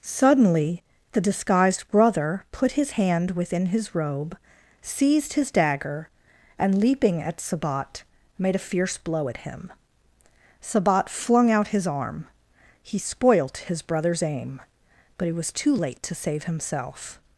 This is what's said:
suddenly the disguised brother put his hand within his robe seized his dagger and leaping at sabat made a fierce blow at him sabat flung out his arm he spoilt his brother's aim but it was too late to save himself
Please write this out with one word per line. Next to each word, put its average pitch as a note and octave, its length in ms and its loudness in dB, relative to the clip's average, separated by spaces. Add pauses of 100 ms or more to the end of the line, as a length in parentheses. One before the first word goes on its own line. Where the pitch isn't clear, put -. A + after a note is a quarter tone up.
suddenly F3 800 4 (300)
the G#3 80 2
disguised F#3 680 2
brother G3 600 4
put - 200 0
his C#4+ 200 -2
hand F3+ 420 0
within F3 360 -2
his G#3 260 -2
robe D3+ 420 -4 (460)
seized C#4+ 520 0
his C#4+ 180 -2
dagger D3 560 0 (500)
and G3 220 2
leaping G#3+ 420 2
at - 180 -6
sabat C#3+ 640 -6 (340)
made F#3+ 180 0
a F#3+ 40 -2
fierce - 380 -4
blow D#3+ 300 -4
at A#2 100 -8
him - 340 -14 (920)
sabat F#3+ 480 2
flung A#3+ 420 4
out G#3 160 2
his G3 180 -2
arm C#3+ 420 -6 (540)
he - 160 -8
spoilt F#3 680 2
his E3+ 140 -4
brother's E3 400 -2
aim C3+ 400 -6 (560)
but F3 100 -2
it E3 80 -2
was E3 160 -6
too D4 240 0
late E3+ 300 -4
to E3+ 100 -8
save D3+ 300 -4
himself - 760 -8 (160)